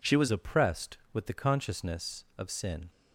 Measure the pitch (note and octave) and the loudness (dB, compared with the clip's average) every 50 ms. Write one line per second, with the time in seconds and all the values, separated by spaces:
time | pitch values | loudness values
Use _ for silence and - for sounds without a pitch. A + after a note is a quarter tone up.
0 | - - C#3 D3 D3 B2+ A2 F#2+ _ - - D#3+ C#3 F#2 E2 - - - - - | 4 4 4 4 6 4 2 0 _ 0 4 4 4 4 2 -2 -8 -14 -14 -20
1 | _ _ - A2+ - - - - - C#3 C#3 C#3 - - G2 - - F2+ E2 E2 | _ _ -6 -6 -4 -4 -8 0 2 2 2 2 0 -4 -6 -4 -4 -4 -4 -4
2 | - - - - - _ _ - G2+ F2+ - - - F#2+ E2 D#2 E2 E2 _ _ | -6 -10 -10 -12 -16 _ _ -10 -8 -8 -6 -6 -4 -4 -4 -4 -8 -12 _ _
3 | _ _ | _ _